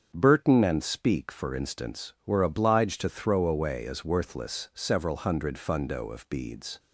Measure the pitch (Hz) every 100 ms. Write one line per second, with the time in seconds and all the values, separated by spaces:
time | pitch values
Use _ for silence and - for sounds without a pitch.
0 | _ 87 127 147 - 127 98 78 - -
1 | 123 85 - - 69 65 67 - 58 -
2 | - _ - 101 87 78 110 113 107 -
3 | 90 - 110 98 85 78 76 62 58 65
4 | 78 87 82 - 60 - - - - 98
5 | 80 71 104 82 73 65 - 80 69 65
6 | 55 58 - 69 60 55 - - _